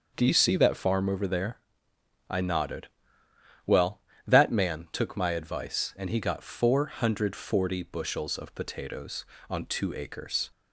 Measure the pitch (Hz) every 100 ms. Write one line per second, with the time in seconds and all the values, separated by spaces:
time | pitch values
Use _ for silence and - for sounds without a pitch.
0 | _ - 123 180 - 185 120 - 92 95
1 | 98 98 98 90 101 - _ _ _ _
2 | _ _ _ 92 90 82 76 76 - _
3 | _ _ _ _ - - - 95 90 -
4 | _ _ - 127 151 110 90 80 82 -
5 | 117 - 90 85 78 78 - - - -
6 | 98 110 101 80 - - 120 135 139 -
7 | 113 107 104 - - 101 92 92 87 85
8 | 78 82 78 - 76 - 78 - 67 -
9 | 71 - - - - 87 - - 95 -
10 | 73 - - - - _ _